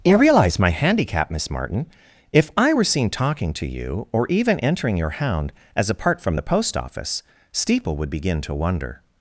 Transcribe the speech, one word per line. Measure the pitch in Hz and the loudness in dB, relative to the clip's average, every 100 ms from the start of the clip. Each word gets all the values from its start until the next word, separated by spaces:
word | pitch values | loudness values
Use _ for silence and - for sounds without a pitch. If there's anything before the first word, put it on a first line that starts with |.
You | 180 208 | 6 6
realize | 302 269 92 - | 6 6 4 4
my | 92 | 2
handicap, | 85 156 220 123 85 78 | 2 0 0 0 -2 -2
Miss | 80 - | -4 -6
Martin? | 65 67 104 165 - _ _ _ | -6 -4 -4 -6 -14 _ _ _
If | - 156 - | 2 2 0
I | 269 | 2
were | 302 | 2
seen | 202 151 113 | 0 0 -2
talking | - 131 151 82 | 0 -4 -2 -4
to | 71 67 | -4 -6
you, | 64 62 85 - | -6 -6 -6 -4
or | 110 123 | -2 0
even | 185 240 139 | 0 0 0
entering | 127 180 127 90 | 0 0 -2 0
your | 80 | -2
hound | - 139 82 71 - _ | -2 -2 -2 -4 -8 _
as | - 101 | -2 -2
apart | 110 175 165 | 0 -2 0
from | - | -2
the | 80 | -2
post | - 185 226 - | 0 -2 0 -6
office, | 62 - - - _ _ _ | -8 -10 -10 -10 _ _ _
steeple | - - 254 90 76 | -6 -2 0 0 -4
would | 76 | -4
begin | 78 90 80 | -4 -2 -2
to | - | -4
wonder. | 73 82 92 64 58 _ _ | -2 -2 -2 -6 -12 _ _